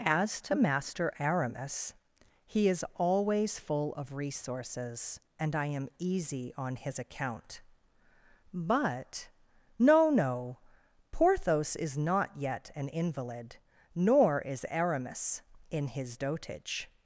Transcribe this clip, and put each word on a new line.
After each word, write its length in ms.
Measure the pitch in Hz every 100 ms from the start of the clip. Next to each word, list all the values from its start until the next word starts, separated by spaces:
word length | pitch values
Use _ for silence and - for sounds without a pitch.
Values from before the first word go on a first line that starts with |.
As 380 | 196 156 214 -
to 140 | -
Master 580 | 302 190 139 - - 170 -
Aramis, 720 | 147 175 127 113 143 - - - _ _ - _ _
he 200 | 214 208
is 160 | 180 -
always 640 | - 175 196 202 208 214 -
full 340 | - 147 147
of 200 | - 135
resources, 1040 | 139 143 - - 127 120 123 123 117 - - _ -
and 180 | 156
I 120 | 151 147
am 220 | 143 135 _
easy 540 | 180 185 160 135 123 -
on 180 | 131
his 220 | 131 - -
account. 640 | 120 - 135 110 - - - - _ _ _ _ _ - -
But, 760 | 180 165 254 233 123 - - - _ _ _ _ -
no, 320 | 254 311 320
no; 480 | 269 135 123 123 127 - - _ _ _
Porthos 640 | - 349 381 - 151 151
is 240 | - 160 135
not 320 | 156 196 -
yet 360 | 147 135 123 -
an 140 | 151 139
invalid, 680 | 165 175 143 123 120 120 - _ _ _
nor 480 | 170 185 277 202 143
is 240 | - 135 -
Aramis 720 | 160 175 143 123 - - - _ - -
in 180 | 156 143
his 300 | 139 127 117
dotage. 720 | 139 160 - - - - - _